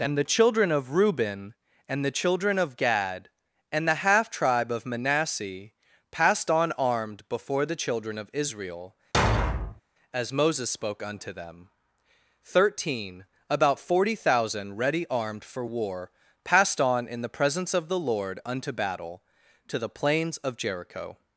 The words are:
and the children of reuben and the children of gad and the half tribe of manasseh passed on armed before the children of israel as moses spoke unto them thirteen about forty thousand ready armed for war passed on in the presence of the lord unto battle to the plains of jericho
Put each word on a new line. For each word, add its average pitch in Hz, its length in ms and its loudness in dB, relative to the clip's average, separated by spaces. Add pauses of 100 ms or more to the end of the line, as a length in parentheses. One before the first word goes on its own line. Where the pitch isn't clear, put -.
and 143 160 0
the 147 60 2
children 220 480 4
of 135 220 0
reuben 113 600 0 (340)
and 139 160 -2
the 139 140 -2
children 185 400 0
of 156 180 -2
gad 98 540 0 (420)
and 156 160 0
the 156 140 0
half 202 300 4
tribe 120 400 2
of 117 120 -4
manasseh 120 840 -4 (420)
passed 175 400 2
on 165 220 4
armed 113 580 -2
before 139 380 -2
the 160 80 -4
children 110 420 -4
of 107 160 -10
israel 98 600 -6 (1160)
as 123 180 -4
moses 139 380 2
spoke - 320 -6
unto 104 320 -10
them 87 380 -14 (720)
thirteen 120 800 0 (240)
about 143 300 4
forty 196 360 2
thousand 107 640 0
ready 147 300 0
armed 107 360 -4
for 127 220 -8
war 104 480 -4 (320)
passed 190 380 2
on 123 260 2
in 120 140 -8
the 117 100 -6
presence 147 420 0
of 170 140 0
the 180 120 -2
lord 101 460 -2
unto 127 280 -6
battle 92 500 -6 (460)
to 135 100 -4
the 110 100 -4
plains 160 500 0
of 127 180 -4
jericho 90 600 -8 (200)